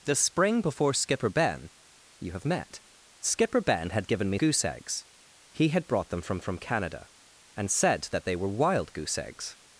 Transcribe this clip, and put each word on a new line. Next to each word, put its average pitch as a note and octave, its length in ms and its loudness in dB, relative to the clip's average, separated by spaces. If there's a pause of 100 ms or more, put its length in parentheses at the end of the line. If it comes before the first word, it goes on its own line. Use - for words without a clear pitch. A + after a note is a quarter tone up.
"The C#3+ 100 2
spring G#3 480 2
before C#3+ 320 2
Skipper - 340 0
Ben F2 400 0 (500)
you F2 120 -6
have F2+ 140 -8
met - 360 -4 (380)
Skipper - 420 2
Ben F2 300 0
had G2+ 160 0
given G2 240 2
me G2 80 0
goose D3+ 300 2
eggs; - 420 -6 (460)
he D#3+ 160 2
had E3 180 0
brought G2+ 220 0
them F2 120 -2
from F#2 200 -4
from F2+ 200 -4
Canada, G2 520 -4 (460)
and G2+ 160 -2
said B2 400 2
that F2 140 -4
they F#2 100 0
were F#2+ 140 -2
wild C3 420 0
goose - 260 -6
eggs. - 380 -10 (240)